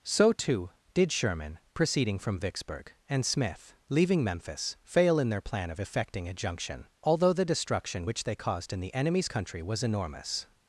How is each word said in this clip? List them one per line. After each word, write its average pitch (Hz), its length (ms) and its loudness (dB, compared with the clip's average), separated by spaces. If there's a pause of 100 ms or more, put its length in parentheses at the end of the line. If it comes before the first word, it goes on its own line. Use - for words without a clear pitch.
So, 220 300 6
too, 98 380 0 (220)
did 175 180 4
Sherman, 80 480 -2 (140)
proceeding 127 460 0
from 98 200 -2
Vicksburg, 82 540 -8 (140)
and 135 180 0
Smith, - 500 -2 (120)
leaving 170 360 4
Memphis, 87 600 -4
fail 170 360 4
in 127 100 2
their 104 120 0
plan 92 280 -4
of 82 100 -6
effecting 101 480 -4
a 92 60 -6
junction, 90 540 -6 (160)
although 170 300 4
the 185 120 2
destruction 104 640 -2
which 104 200 -2
they 110 120 -2
caused 92 380 -4
in 98 60 -4
the 90 140 -6
enemy's 165 340 0
country 87 380 -4
was 107 200 -2
enormous. 101 640 -4 (220)